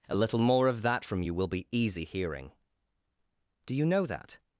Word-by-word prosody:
A -, -, -2 dB
little 115 Hz, +3 st, +2 dB
more 125 Hz, +2 st, +5 dB
of 120 Hz, -4 st, 0 dB
that 120 Hz, +1 st, +1 dB
from 95 Hz, -3 st, -3 dB
you 85 Hz, -1 st, -3 dB
will 95 Hz, +2 st, -1 dB
be 90 Hz, -1 st, -5 dB
easy 110 Hz, -9 st, 0 dB
hearing. 80 Hz, -8 st, -6 dB, 1.1 s
Do 125 Hz, -, -6 dB
you 150 Hz, +3 st, +1 dB
know 190 Hz, +2 st, +3 dB
that? -, -, -9 dB
110 Hz, 195 wpm, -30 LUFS, 90-125 Hz, 1.1 s, more